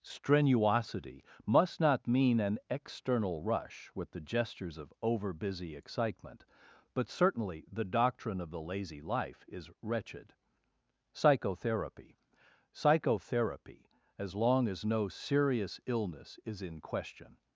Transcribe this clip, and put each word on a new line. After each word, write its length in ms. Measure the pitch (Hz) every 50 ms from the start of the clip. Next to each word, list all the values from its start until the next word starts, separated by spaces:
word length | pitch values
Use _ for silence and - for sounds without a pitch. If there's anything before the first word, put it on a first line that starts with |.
| -
Strenuosity 1200 | - - - - - 143 147 147 139 127 117 107 104 104 117 120 - - 98 - 64 62 - - - - - -
must 340 | - 113 151 180 180 - -
not 280 | 165 151 135 117 _
mean 320 | 123 120 131 135 127 120 113
an 180 | 104 101 104 - _ _
external 720 | 127 - _ - - - _ - 127 117 107 95 85 78 82
rush 480 | 107 117 - - - - - - - _
with 180 | 98 87 -
the 100 | - 90
gestures 580 | 80 - 117 117 117 - - - 95 85 73 78
of 140 | 73 - - _ -
overbusy 720 | 113 117 107 101 98 87 82 107 98 95 85 90 82 76
excitement, 680 | 71 - - - 127 117 113 95 _ - - - - - _ _ _ - - - - _ _ _
but 140 | 127 120 -
certainly 560 | - - 180 190 - 117 110 95 85 - - -
the 140 | 101 110 110
doctrine 560 | 95 95 117 120 127 - - - 113 98 92
of 80 | 87 80
the 120 | 82 82
lazy 400 | 78 82 92 101 101 82 80 71
life 440 | 73 87 110 127 92 67 62 _ -
is 220 | - - 92 78 85 - _
wretched 520 | - 107 117 117 117 - - - - - _ _ _ _ _ _ _ _ _ _ _ _ _ _ _ _ _
psychotherapy 1000 | - - 151 143 123 - 107 92 - - 117 113 104 80 73 _ - - - - _ _ _ _ _ _ _ _ _ _ _ _
psychotherapy, 1160 | - - 151 156 160 - 139 117 98 - - 127 120 117 95 71 - _ - - - _ _ _ _ _ _ _
as 160 | - 101 95 92
long 320 | 101 113 120 127 131 127
as 200 | 107 95 90 -
no 240 | 107 110 110 107 95
serious 720 | - - - - 143 143 143 139 131 117 101 87 - - _
illness 540 | - 120 117 107 92 80 69 - - - - _
is 160 | 117 107 92
in 180 | 101 85 82 78
question. 560 | - - - 101 90 - - - - - - _ _ _ _